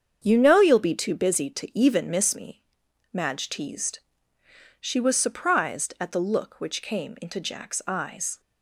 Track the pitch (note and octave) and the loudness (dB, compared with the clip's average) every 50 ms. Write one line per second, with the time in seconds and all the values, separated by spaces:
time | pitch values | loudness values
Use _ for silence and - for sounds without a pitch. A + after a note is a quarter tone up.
0 | _ _ _ _ _ G3+ A3 A#3 B3 C#4 E4 G4+ G#4 E4+ C4 G#3+ - E3+ D3+ - | _ _ _ _ _ 4 4 6 8 8 8 8 8 8 6 4 4 0 -2 -2
1 | - G#3+ E3 - F3+ F#3 F3+ - C#3+ C#3 _ - - - _ F#3+ B3 C#4 A#3 F3 | -2 -4 -2 0 0 0 0 0 -4 -4 _ -10 -12 -6 _ 4 4 4 4 2
2 | C#3 B2+ E3 F#3 G3+ - - - - - - _ _ _ _ _ _ _ _ _ | -2 0 -2 0 0 -2 -2 -4 -12 -18 -20 _ _ _ _ _ _ _ _ _
3 | _ _ - F#3 E3 C#3 C3+ C#3 - - - - D3+ C#3 - G3+ - - - - | _ _ -4 -2 -2 -2 -4 -4 -8 -10 -8 -8 -8 -10 -8 -6 -6 -8 -8 -10
4 | _ _ _ _ _ _ _ _ _ _ - - - - _ _ - - - B3+ | _ _ _ _ _ _ _ _ _ _ -20 -20 -20 -20 _ _ -10 -4 -2 2
5 | A#3 C4 B3+ - - A3+ - - - F4 F4+ B3 E3 C#3+ F2+ C3 - - - _ | 2 2 2 2 0 -2 -4 -4 0 2 2 2 2 -2 -4 -6 -8 -8 -6 _
6 | F3 F3 - F3+ F3 G3 G#3+ F#3 - _ - _ E3 D#3+ - - - - A3 G3 | -8 -4 -2 -2 -2 0 0 -2 -2 _ -12 _ -8 -8 -8 -8 -8 -6 -6 -6
7 | D3 - - - - E3+ - G3 E3 - - - - - - - - - F#3+ F3 | -6 -8 -12 -14 -14 -10 -10 -8 -8 -8 -10 -10 -12 -10 -10 -8 -6 -6 -6 -4
8 | D3 - - - - - - _ _ _ _ _ | -6 -8 -8 -8 -8 -8 -8 _ _ _ _ _